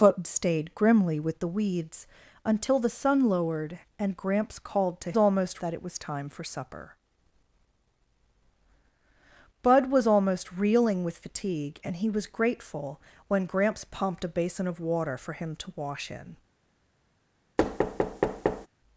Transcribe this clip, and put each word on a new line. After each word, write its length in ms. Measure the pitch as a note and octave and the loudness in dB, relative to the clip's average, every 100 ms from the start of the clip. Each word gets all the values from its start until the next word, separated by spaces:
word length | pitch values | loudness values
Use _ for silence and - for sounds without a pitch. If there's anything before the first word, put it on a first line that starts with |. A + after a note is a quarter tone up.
But 220 | G#3 F#3 E3 | 8 6 -6
Stayed 480 | - F3+ D#3+ D#3 | -2 0 0 -4
grimly 460 | - G#3 A#3 F3 D#3 | 2 6 6 4 0
with 180 | D#3+ D#3+ | -2 -4
the 160 | F3 | -4
weeds 540 | F#3+ G#3 F3 D#3+ - - - - _ | -2 -2 -2 -6 -12 -18 -20 -20 _
until 360 | - A3 - C4+ | 0 0 2 2
the 100 | A#3 | 2
sun 360 | - C#4 C#4 B3 | 0 2 4 4
lowered 520 | F3+ E3 D#3+ D#3 F3 _ - | 2 0 -2 -6 -10 _ -4
and 180 | G3+ F#3 | -4 -2
Gramps 400 | F#3+ G3+ A3 - | 0 0 -2 -8
called 420 | - G3+ F#3 F3 | -4 0 0 -2
to 100 | F3+ G#3+ | -2 4
almost 460 | G#3 F#3+ F3+ - | 4 4 -2 -4
that 120 | F3 | -6
it 80 | E3 | -6
was 160 | F3+ - | -8 -12
time 320 | - C#3+ C#3+ | -8 -8 -8
for 160 | - | -10
supper. 520 | E3 - C3+ D2+ - - _ _ _ _ _ _ _ _ _ _ _ _ _ _ _ _ _ _ _ _ _ _ _ - - _ | -10 -10 -10 -14 -16 -20 _ _ _ _ _ _ _ _ _ _ _ _ _ _ _ _ _ _ _ _ _ _ _ -20 -20 _
Bud 280 | B3 C4 C4 | 6 6 6
was 160 | C4+ A3+ | 2 4
almost 460 | G#3 F#3+ F#3 - | 4 4 -2 -6
reeling 500 | F3+ G#3 A#3 A3+ F#3 | -2 2 4 2 0
with 140 | E3+ - | -4 -6
fatigue 640 | - - G3+ D#3+ D3 - | -10 -6 -4 -4 -6 -8
and 140 | - E3+ | -10 -4
he 140 | A3 | -2
was 160 | G#3 G3+ | -2 -6
grateful 760 | - A3+ - - D3 C#3+ D3 - - _ | 0 0 0 -8 -10 -10 -12 -20 -20 _
when 200 | G3 F3+ | -2 0
Gramps 360 | F#3 G#3 G3+ | 2 0 0
pumped 400 | - - F#3+ F3 | -12 -4 -4 -2
a 60 | F3+ | -4
basin 380 | E3+ F3 - F3+ | -2 -2 -2 -4
of 140 | E3+ | -4
water 360 | E3 E3+ D#3+ B2+ | -2 -2 -2 -6
for 160 | - | -10
him 220 | D3+ D#3+ | -8 -8
to 180 | D3+ - | -8 -12
wash 360 | E3 C#3+ C#3 - | -10 -8 -8 -10
in. 260 | A#2 - E3 _ _ _ _ _ _ _ _ _ _ _ - - - - - - - - - - - - _ _ | -12 -14 -20 _ _ _ _ _ _ _ _ _ _ _ 0 0 0 -4 -2 -4 0 -2 0 -2 -2 -14 _ _